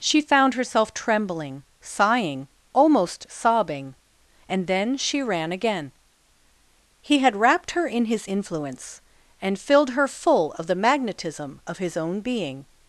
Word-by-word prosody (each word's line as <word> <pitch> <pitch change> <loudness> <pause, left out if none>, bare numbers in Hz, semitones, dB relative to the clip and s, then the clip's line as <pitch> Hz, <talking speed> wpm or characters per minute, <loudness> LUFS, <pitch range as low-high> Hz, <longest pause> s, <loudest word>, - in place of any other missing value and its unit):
She 310 - +5
found 275 -3 +4
herself 240 -3 0
trembling, 175 - -3 0.2
sighing, 200 - 0 0.3
almost 270 - +3
sobbing, 160 - 0 0.6
and 185 0 -2
then 200 +8 0
she 280 +2 0
ran 175 -10 -3
again. 185 - -3 1.1
He 295 -1 +2
had 255 -4 +4
wrapped 275 - +3
her 350 -1 -1
in 240 -4 -1
his 220 -3 -3
influence, 165 -9 -7 0.4
and 195 0 -3
filled 285 +4 +4
her 275 +2 +1
full 275 - +1
of 165 -1 -10
the 185 +1 -1
magnetism 180 - -1
of 170 +3 -9
his 175 -2 -5
own 170 +6 -4
being. 170 - -5
210 Hz, 140 wpm, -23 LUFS, 170-255 Hz, 1.1 s, She